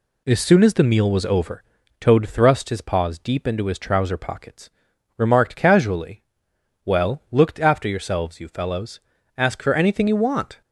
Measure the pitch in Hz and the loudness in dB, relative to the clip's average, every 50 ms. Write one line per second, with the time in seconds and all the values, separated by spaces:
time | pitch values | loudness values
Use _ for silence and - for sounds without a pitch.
0 | _ _ _ _ _ 131 120 - - - 175 180 214 220 - - 151 120 113 110 | _ _ _ _ _ -2 -2 -2 4 4 6 6 6 4 4 2 2 2 2 2
1 | 104 101 98 95 92 - 101 92 82 - 87 - _ _ _ _ _ _ _ _ | 2 2 0 0 -2 0 -2 -2 -2 -4 -10 -16 _ _ _ _ _ _ _ _
2 | - 123 113 113 107 101 - - 113 127 135 - - - 120 107 - - - 92 | 2 4 4 4 2 -2 -2 2 4 4 4 2 -4 -10 -10 -10 -6 -4 -2 -2
3 | 87 87 82 82 _ - 127 135 _ 131 113 107 101 98 90 - - - 101 95 | -2 -2 -6 -8 _ -6 -6 -4 _ -4 -4 -4 -4 -4 -6 -8 -4 -2 -2 0
4 | 95 90 92 - - - - - - - _ - - _ _ _ _ _ _ _ | 0 -2 -4 -6 -8 -12 -12 -12 -16 -20 _ -20 -20 _ _ _ _ _ _ _
5 | _ _ _ - 113 113 123 127 117 - - - - 170 202 202 127 107 92 85 | _ _ _ -2 0 2 4 2 2 0 -4 0 2 4 4 4 2 0 -4 -6
6 | 80 82 107 _ _ _ _ _ _ _ _ _ _ _ _ _ _ 101 98 87 | -8 -12 -16 _ _ _ _ _ _ _ _ _ _ _ _ _ _ 0 0 0
7 | 87 95 131 151 _ _ 120 127 165 160 - - 156 156 147 - - 107 98 95 | 0 0 -4 -6 _ _ 0 2 2 0 0 0 0 0 0 0 -4 -6 -6 -6
8 | - - 98 87 85 82 - - 82 - _ - 90 90 90 90 107 - - - | -6 -4 -4 -4 -4 -6 -10 -16 -18 -14 _ -8 -6 -6 -6 -6 -8 -10 -16 -20
9 | _ _ _ _ _ _ _ - 127 127 - - - 139 - 147 170 202 202 - | _ _ _ _ _ _ _ -4 -4 -4 -4 -4 -2 -2 0 2 0 0 0 -2
10 | 208 208 214 208 220 254 285 - 107 _ - _ _ _ | -2 -2 0 0 -2 -2 -2 -4 -6 _ -14 _ _ _